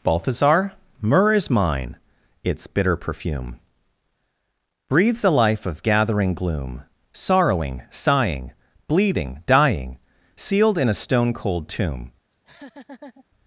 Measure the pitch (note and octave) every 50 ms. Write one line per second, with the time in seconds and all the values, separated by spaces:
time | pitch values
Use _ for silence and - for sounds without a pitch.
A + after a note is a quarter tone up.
0 | _ E2+ E2 E2+ - C#3 A#2+ - D3+ C#3+ D#3 F3+ G3 F#3+ - - _ _ _ _
1 | G#2 G#2+ C3 F3 G#3 G#3+ G#3+ G#3 - - A#2+ G#2+ F#2+ E2 C#2+ C2+ B1+ A1+ - _
2 | _ _ _ _ _ _ _ _ - F#2 D#2 - - - _ G2+ F#2+ F#2 F2 D#2+
3 | - - D2+ - - F2 D2+ C2+ B1+ B1 A#1+ - _ _ _ _ _ _ _ _
4 | _ _ _ _ _ _ _ _ _ _ _ _ _ _ _ _ _ _ C3 D#3
5 | G3+ A#3 A3+ - - F#3+ D#3 B2+ A2+ G#2+ A2 G#2 - F#2 D#2 - - A2 G#2 G#2+
6 | A2 G#2 G#2+ G#2 G2 F#2 F2 - F#2 F2+ D#2+ D2 C2+ B1+ B1+ C2+ - _ _ _
7 | _ _ _ - - - F#3 F#3+ F3+ C3+ G2 E2 D#2 C2+ C2 B1 - _ - -
8 | - D3+ C#3+ C#3 B2 F#2 D2+ C2 B1+ C2 - _ _ _ _ _ _ - D3 F#3
9 | G#3+ G3+ D#3+ G2+ D2 C2 C2 C#2+ - - B2+ C#3 D3+ C#3 G2+ C#2+ C2 B1+ B1+ _
10 | _ _ _ _ _ _ _ - - - G3 G3 G#3+ A3 G3+ F3 C3+ A#2 G2+ -
11 | - - C3 B2 A#2+ A#2+ A2+ - - G#2+ F2+ F2 D#2 - - - G#2 E2 C#2 B1
12 | A#1+ B1 _ _ _ _ _ _ _ - - - C#4+ C4 _ C#4+ - - - -
13 | D4+ C4+ _ C4 _ _ _ _ _